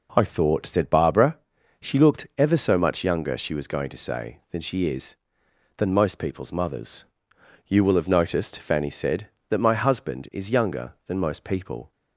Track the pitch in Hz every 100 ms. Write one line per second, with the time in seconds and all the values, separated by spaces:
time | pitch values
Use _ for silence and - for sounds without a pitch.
0 | _ - 98 - 78 78 - 90 78 80
1 | 82 87 135 - _ _ _ _ - 139
2 | 151 - - - 151 165 - 92 85 -
3 | 92 85 69 65 - 76 71 73 69 -
4 | - 60 57 - _ 85 80 95 85 67
5 | - - _ _ _ _ _ - 98 98
6 | 101 - 76 - 67 85 87 64 55 -
7 | - _ _ _ _ _ _ 101 98 92
8 | 80 90 82 78 - - - 78 73 -
9 | 69 85 107 _ _ 104 113 110 123 127
10 | - 64 - - 98 123 107 67 62 _
11 | - 92 82 73 - 95 - 60 - _
12 | _